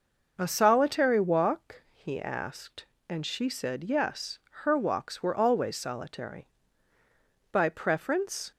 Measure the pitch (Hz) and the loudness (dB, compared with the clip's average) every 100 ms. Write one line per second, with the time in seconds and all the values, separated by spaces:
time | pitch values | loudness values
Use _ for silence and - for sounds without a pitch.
0 | _ _ _ - 180 - 220 240 285 - | _ _ _ -8 -4 6 6 8 4 2
1 | 262 226 180 165 180 330 _ - _ _ | 2 4 4 4 2 0 _ -20 _ _
2 | - 135 - 123 98 - - - - _ | -8 -6 -6 -6 -6 -10 -18 -18 -20 _
3 | - 170 156 - 247 - 127 127 175 294 | -8 -6 -6 -4 -4 -4 -6 -6 -2 0
4 | 233 - - - _ - 294 302 185 95 | 0 -4 -12 -12 _ -4 0 2 2 0
5 | - - 180 - 226 226 110 - 131 123 | -4 -4 -2 2 2 4 0 -4 -8 -8
6 | - - 117 117 - _ _ _ _ _ | -10 -10 -10 -12 -18 _ _ _ _ _
7 | _ _ _ _ _ 202 160 - - 160 | _ _ _ _ _ 0 0 0 0 0
8 | - 330 392 - - | 0 -2 -2 -6 -10